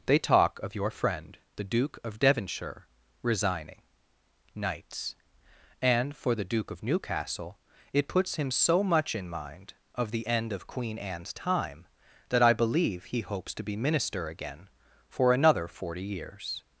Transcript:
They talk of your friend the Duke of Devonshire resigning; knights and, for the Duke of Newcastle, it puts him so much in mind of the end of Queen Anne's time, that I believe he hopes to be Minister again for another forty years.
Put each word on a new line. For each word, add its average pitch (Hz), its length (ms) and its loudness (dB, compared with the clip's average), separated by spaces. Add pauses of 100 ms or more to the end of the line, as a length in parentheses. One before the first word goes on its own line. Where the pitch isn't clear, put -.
They 139 140 6
talk 98 440 6
of 101 120 -8
your 101 140 0
friend 85 480 -4 (200)
the 107 60 -4
Duke 117 400 0
of 113 140 -8
Devonshire 113 720 0 (340)
resigning; 95 600 0 (720)
knights - 600 -6 (640)
and, 127 340 2
for - 200 0
the 107 100 -2
Duke 110 260 -2
of 90 120 -8
Newcastle, 90 760 -4 (340)
it 139 140 2
puts - 280 0
him 139 160 -2
so 175 320 4
much 170 320 2
in 92 140 -6
mind 82 440 -10 (220)
of 113 160 0
the 113 140 -4
end 113 280 0
of 95 140 -8
Queen 117 300 -6
Anne's 90 360 -8
time, 92 520 -4 (440)
that 123 120 4
I 120 120 8
believe 117 520 0
he 120 160 -2
hopes 98 340 -6
to 107 80 -8
be 101 120 -4
Minister 113 520 -2
again 78 420 -10 (400)
for 123 240 4
another 127 340 6
forty 87 360 -6
years. 95 600 -6 (180)